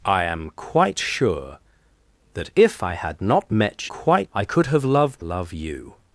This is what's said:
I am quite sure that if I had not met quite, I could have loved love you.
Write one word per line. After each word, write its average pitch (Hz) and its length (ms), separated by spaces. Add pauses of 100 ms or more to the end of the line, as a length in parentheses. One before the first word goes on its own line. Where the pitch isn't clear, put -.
I 95 180
am 82 320
quite - 420
sure 71 640 (720)
that 85 220
if 214 260
I 87 120
had 80 280
not 117 320
met - 380
quite, - 460
I 104 100
could 165 240
have 143 160
loved 139 400
love 87 320
you. 78 420 (200)